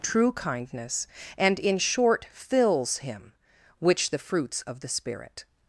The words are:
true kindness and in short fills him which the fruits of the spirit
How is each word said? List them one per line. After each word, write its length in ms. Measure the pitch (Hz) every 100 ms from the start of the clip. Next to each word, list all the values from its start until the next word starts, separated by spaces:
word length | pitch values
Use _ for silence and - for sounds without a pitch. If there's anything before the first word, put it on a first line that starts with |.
true 300 | - 226 240
kindness 760 | 247 170 123 123 127 117 - - - - -
and 220 | 190 190
in 180 | 196 190
short 480 | - - 240 226
fills 720 | - - - 262 233 156 123 -
him 360 | 135 104 90 _ _ _ _ _
which 320 | 170 180 -
the 80 | 151
fruits 420 | - 180 135 -
of 200 | - 127
the 60 | 135
spirit 580 | - - 107 - - - _